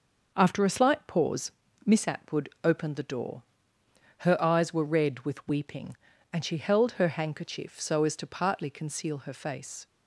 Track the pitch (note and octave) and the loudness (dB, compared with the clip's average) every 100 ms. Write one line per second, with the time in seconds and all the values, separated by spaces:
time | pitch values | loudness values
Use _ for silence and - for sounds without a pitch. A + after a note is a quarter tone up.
0 | _ _ _ - F#3 - G3 - B3+ D4 | _ _ _ 4 4 4 0 4 4 4
1 | - F3+ C3+ C3+ - _ _ _ - G#3+ | 0 0 0 -2 -8 _ _ _ 4 4
2 | - D3 - D3+ C#3 _ E3 D#3+ D#3 C#3+ | 4 -6 -2 -4 -4 _ 2 2 -2 -6
3 | C#3 B2+ A#2+ - _ _ _ _ _ _ | -6 -6 -6 -10 _ _ _ _ _ _
4 | _ _ F3 F3+ E3 E3 E3 E3 D3+ D#3+ | _ _ 2 4 4 2 2 -2 2 2
5 | D3 B2 D3 C3+ - D3 - C#3+ - A#2 | 2 0 -6 -6 -4 -4 -4 -12 -12 -14
6 | _ _ _ E3+ - E3 - G#3 A#3+ - | _ _ _ -6 -4 -4 2 4 2 2
7 | F3 - D#3 D3+ E3+ - - - - D#3 | 0 0 -6 -6 -10 -10 -12 -12 -2 2
8 | D#3 - D#3 - F3+ G3 D3+ - D#3 - | 0 -2 -10 -2 -2 -2 -6 -6 -8 -6
9 | D#3+ C#3+ C#3+ B2+ D#3 C3+ - - - _ | -6 -6 -10 -10 -8 -8 -12 -16 -18 _